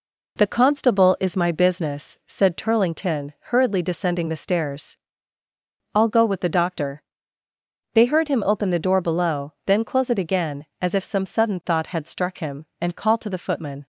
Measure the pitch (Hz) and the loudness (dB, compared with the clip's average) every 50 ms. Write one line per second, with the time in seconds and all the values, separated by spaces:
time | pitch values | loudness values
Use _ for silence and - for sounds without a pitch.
0 | _ _ _ _ _ _ _ - 208 - - - 247 277 294 - - 254 208 196 | _ _ _ _ _ _ _ 0 0 0 4 2 2 2 2 2 2 2 4 6
1 | 185 185 185 - 196 185 - 190 175 175 165 151 180 185 180 - 165 147 143 147 | 4 4 4 2 0 -2 0 0 0 0 2 2 2 2 2 0 -4 -4 -4 -6
2 | - - - _ _ - - - 202 190 175 - - 220 226 220 196 170 160 - | -6 -8 -10 _ _ -10 0 2 2 2 2 0 -2 0 0 2 0 0 -2 -4
3 | - 185 156 147 143 143 _ _ _ - - 247 262 226 196 185 170 180 170 - | -4 -2 -2 -2 -4 -8 _ _ _ -2 0 2 2 2 0 -2 -2 -2 -4 -2
4 | - 180 175 170 165 165 160 156 - - 180 170 156 143 139 143 - - - _ | 0 0 0 0 -2 -2 -4 -4 -2 -2 0 0 0 -4 -6 -8 -10 -10 -12 _
5 | _ _ _ _ _ _ _ _ _ _ _ _ _ _ _ _ _ _ _ 208 | _ _ _ _ _ _ _ _ _ _ _ _ _ _ _ _ _ _ _ 2
6 | 226 220 - 233 233 214 196 - - 170 151 180 170 180 _ - 147 139 139 143 | 2 4 4 4 4 4 2 0 -2 0 0 0 0 0 _ -4 -4 -4 -4 -10
7 | _ _ _ _ _ _ _ _ _ _ _ _ _ _ _ _ _ _ _ 226 | _ _ _ _ _ _ _ _ _ _ _ _ _ _ _ _ _ _ _ 4
8 | 240 247 294 311 320 285 285 233 180 - 160 - 214 185 180 170 160 180 190 190 | 4 6 4 0 2 2 0 0 2 0 0 0 0 0 0 0 0 2 0 2
9 | 175 175 160 175 180 170 151 143 139 143 _ _ _ - 196 214 226 - - 262 | 0 0 0 0 0 0 0 -2 -6 -8 _ _ _ 0 0 0 0 0 0 0
10 | 262 - 240 196 175 165 190 185 170 156 143 143 151 _ _ _ 180 180 185 196 | 0 2 0 -2 0 0 -2 -2 0 -2 -4 -8 -12 _ _ _ -2 0 0 -2
11 | - - - 196 190 - - - 226 220 196 175 _ - 170 160 160 - - 165 | -2 0 -2 -2 -2 0 0 0 0 0 -2 -4 _ -2 -2 -2 -2 -2 -6 -6
12 | 151 - - - 185 185 _ - - 147 139 139 156 _ _ _ 175 175 170 - | -6 -6 -4 -4 -4 -4 _ -6 -8 -6 -6 -10 -12 _ _ _ -6 -6 -4 -2
13 | - 214 226 226 - 202 190 180 - - 170 - 147 143 139 143 139 | 0 0 0 0 -2 -6 -6 -6 -4 -4 -4 -4 -4 -8 -8 -8 -10